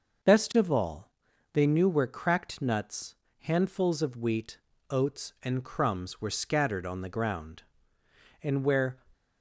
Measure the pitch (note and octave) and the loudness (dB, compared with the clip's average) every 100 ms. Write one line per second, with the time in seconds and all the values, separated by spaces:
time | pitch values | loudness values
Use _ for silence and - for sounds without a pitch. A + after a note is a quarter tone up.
0 | _ _ - G#3+ - A#3 F3+ C3 F2 D#2+ | _ _ 6 6 6 0 2 0 0 -6
1 | - _ _ _ _ D3+ D3 D3+ F#3+ D3+ | -16 _ _ _ _ 2 4 4 4 2
2 | B2+ - - F3+ - - C3 G#2+ - - | 0 -2 0 0 -2 -6 -2 -2 -2 -12
3 | - _ _ _ - E3+ F#3+ - F3+ D3+ | -14 _ _ _ -2 0 0 0 0 2
4 | D3 B2 A#2 A2 A2 - _ _ _ C3+ | -2 -2 -2 -2 -4 -20 _ _ _ 0
5 | C#3 - - _ B2+ B2+ B2+ - C3+ F#2 | 0 -2 -14 _ -6 -6 -6 -2 0 0
6 | F2+ - G#2+ - - D3+ C#3 G2 F2+ F#2 | -6 -8 -6 -6 -2 0 0 -2 -4 -6
7 | F#2 A2 A2+ F2+ D#2 D#2+ _ _ _ _ | -6 -4 -2 -4 -8 -18 _ _ _ _
8 | _ _ - _ D3+ C#3 C3+ C3+ C3 B2+ | _ _ -20 _ -4 0 2 2 0 -4
9 | _ _ _ _ | _ _ _ _